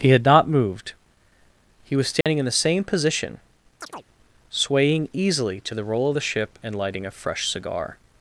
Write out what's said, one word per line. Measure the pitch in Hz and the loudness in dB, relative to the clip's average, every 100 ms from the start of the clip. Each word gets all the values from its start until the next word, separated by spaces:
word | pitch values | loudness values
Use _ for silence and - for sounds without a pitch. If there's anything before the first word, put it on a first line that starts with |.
He | 131 | 6
had | 131 | 6
not | 127 151 - | 8 6 6
moved. | 147 110 90 - - _ _ _ _ _ _ _ _ | 2 2 -4 -14 -18 _ _ _ _ _ _ _ _
He | - | -2
was | 139 123 | -2 0
standing | - 160 151 | 0 0 0
in | |
the | 127 | 0
same | - 156 180 | 0 0 0
position, | 196 185 151 - - - _ _ _ _ 294 311 - _ _ _ _ | 0 0 0 -2 -6 -12 _ _ _ _ -16 -16 -18 _ _ _ _
swaying | - - 139 143 160 151 | -6 0 2 2 2 -2
easily | 170 196 151 110 98 | -2 0 0 -2 -4
to | - | -8
the | 110 | -8
roll | 104 110 139 | -4 -2 0
of | |
the | 147 | -2
ship | - - 107 - | -2 -4 -4 -8
and | 113 | -8
lighting | 104 98 95 | -4 -4 -4
a | 95 | -10
fresh | - 87 82 - | -8 -8 -4 -6
cigar. | - 87 87 - - _ _ | -6 -6 -6 -6 -12 _ _